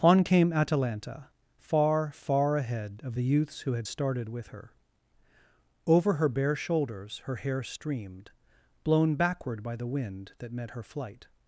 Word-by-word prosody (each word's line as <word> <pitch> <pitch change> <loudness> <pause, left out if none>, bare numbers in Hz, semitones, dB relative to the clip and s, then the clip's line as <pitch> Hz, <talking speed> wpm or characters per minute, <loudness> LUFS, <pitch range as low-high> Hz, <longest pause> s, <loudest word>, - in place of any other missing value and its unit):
On 180 +3 +9
came 175 -2 +5
Atalanta, 135 -9 -1 0.3
far, 155 -1 +2
far 145 -1 +1
ahead 115 -7 -4
of 125 -3 -7
the 125 - -1
youths 150 +4 +1
who 135 - -2
had 115 -3 -4
started 130 -2 -2
with 115 -2 -8
her. - - -16 1.1
Over 175 +5 +6
her 155 -1 +3
bare 140 +3 +1
shoulders 115 - -3
her 130 - -4
hair 135 +1 -3
streamed, 105 -8 -8 0.5
blown 155 0 +4
backward 160 -10 -1
by 120 +1 -6
the 120 +1 -7
wind 105 -7 -5
that 120 -1 -10
met 120 -1 -7
her 120 - -9
flight. 125 -2 -10
135 Hz, 155 wpm, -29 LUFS, 115-155 Hz, 1.1 s, On